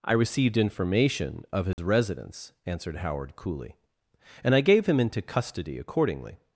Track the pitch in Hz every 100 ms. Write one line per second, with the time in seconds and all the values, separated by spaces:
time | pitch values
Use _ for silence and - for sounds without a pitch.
0 | - 113 117 - 127 110 107 - 90 101
1 | 135 - 71 - - 98 92 90 85 110
2 | 107 67 52 - - _ - 87 87 78
3 | 85 71 69 - 98 73 57 - _ _
4 | _ _ - - 123 135 143 208 208 139
5 | 117 113 - 131 - - 78 64 - -
6 | 139 69 60 - _